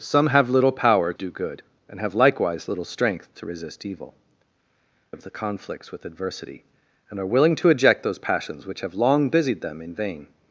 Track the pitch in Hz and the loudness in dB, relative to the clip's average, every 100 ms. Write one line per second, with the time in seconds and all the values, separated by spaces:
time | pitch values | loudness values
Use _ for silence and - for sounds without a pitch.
0 | - 147 151 139 123 131 131 127 120 104 | 2 2 4 4 4 4 4 4 4 4
1 | 87 87 92 - 87 71 _ _ _ 98 | 2 -4 -10 -6 -8 -8 _ _ _ -8
2 | 104 98 139 135 90 82 - 92 85 - | -4 4 4 4 -2 -2 -6 -8 -8 -2
3 | 120 87 - - 87 85 82 - 101 82 | -2 -2 -12 -14 -12 -10 -12 -10 -12 -10
4 | 69 _ _ _ _ _ _ _ _ _ | -14 _ _ _ _ _ _ _ _ _
5 | _ - 95 - 107 101 - 82 - - | _ -18 -16 -6 -6 -6 -10 -12 -12 -14
6 | 90 82 92 - - 69 _ _ _ _ | -14 -8 -8 -8 -14 -16 _ _ _ _
7 | _ 98 95 123 160 160 175 139 127 110 | _ -8 0 4 4 4 4 6 4 4
8 | 110 92 - 90 - 76 95 - 95 95 | -2 -4 -4 -4 -4 -12 -10 -10 -8 0
9 | 120 147 139 160 143 92 82 78 82 85 | 2 2 2 2 0 -4 -6 -10 -12 -6
10 | 104 80 71 _ _ | -6 -8 -16 _ _